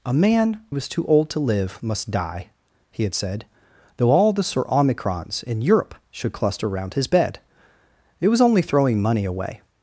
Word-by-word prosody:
"A 125 - -3
man 220 +7 +3
was 140 -2 -5
too 170 - -4
old 155 0 +4
to 155 - -4
live 100 -8 -2
must 110 -2 -4
die," 85 -2 -5 0.4
he 110 - -4
had 100 -4 -3
said, 100 +3 -4 0.5
"though 120 +1 +3
all 210 +8 +5
the 200 -1 -1
Sir 130 -7 -1
Omicrons 105 - -1
in 115 -2 -5
Europe 215 - +2
should - - -6
cluster 110 - -2
round 95 -1 -6
his 135 -2 -1
bed. 180 +3 +1 0.8
It 180 - +3
was 235 +3 +4
only 230 -7 +6
throwing 135 -8 +2
money 110 0 +1
away. 95 0 -6
125 Hz, 185 wpm, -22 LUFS, 100-170 Hz, 0.8 s, only